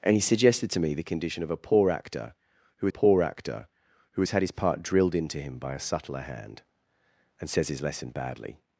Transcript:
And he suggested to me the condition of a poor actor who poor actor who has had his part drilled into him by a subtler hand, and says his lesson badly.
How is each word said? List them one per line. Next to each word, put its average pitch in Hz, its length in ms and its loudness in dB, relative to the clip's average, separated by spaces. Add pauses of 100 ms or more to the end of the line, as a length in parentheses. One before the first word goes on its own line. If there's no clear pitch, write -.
And 104 120 6
he 107 40 4
suggested 117 520 4
to 98 80 0
me 78 140 0
the 73 100 -4
condition 82 400 -4
of 80 80 -6
a 82 60 -4
poor 101 340 4
actor 60 420 -8 (440)
who 98 100 -2
poor 95 360 6
actor - 440 -6 (460)
who 95 100 0
has 92 80 2
had 98 120 2
his 92 100 -2
part 85 300 -2
drilled 92 320 2
into 80 260 -4
him 67 180 -10
by 67 160 -8
a 69 60 -8
subtler 71 420 -6
hand, 53 400 -14 (800)
and 82 100 -10
says 78 180 0
his 69 140 -6
lesson 71 280 -6
badly. 64 480 -10 (220)